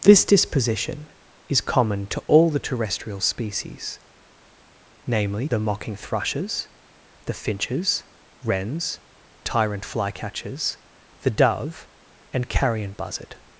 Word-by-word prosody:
This 205 0 +11
disposition 145 - +3 0.4
is 140 - +4
common 105 -6 +1
to - - -4
all 160 +2 +8
the 145 -2 -2
terrestrial 110 -5 -3
species; 105 +2 -2 1.1
namely, 110 +2 0
the 120 -7 0
mocking 105 0 -3
thrushes, 105 - -2 0.6
the - - -3
finches, 125 - 0 0.4
wrens, 110 - -2 0.5
tyrant 105 -3 0
flycatchers, 100 -4 -3 0.4
the - - +2
dove, - - +1 0.5
and 125 -1 -1
carrion 110 -7 0
buzzard. - - -7
110 Hz, 100 wpm, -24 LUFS, 100-135 Hz, 1.1 s, This